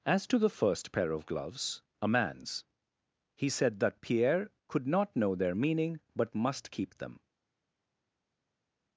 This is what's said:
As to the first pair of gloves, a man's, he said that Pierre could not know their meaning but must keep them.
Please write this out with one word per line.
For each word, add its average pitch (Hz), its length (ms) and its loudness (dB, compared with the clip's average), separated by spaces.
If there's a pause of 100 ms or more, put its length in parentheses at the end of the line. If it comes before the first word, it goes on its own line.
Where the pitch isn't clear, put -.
As 180 220 2
to 247 120 4
the 214 100 4
first - 420 0
pair 87 200 0
of 78 160 -4
gloves, - 560 -6 (180)
a 104 60 0
man's, 110 560 -2 (720)
he 139 140 -2
said 110 300 0
that 107 200 0
Pierre 135 500 2 (160)
could 131 220 -2
not 190 260 0
know 101 220 2
their 90 180 2
meaning 160 460 0 (160)
but 113 180 0
must 123 360 -2
keep - 240 -6
them. - 260 -12 (1800)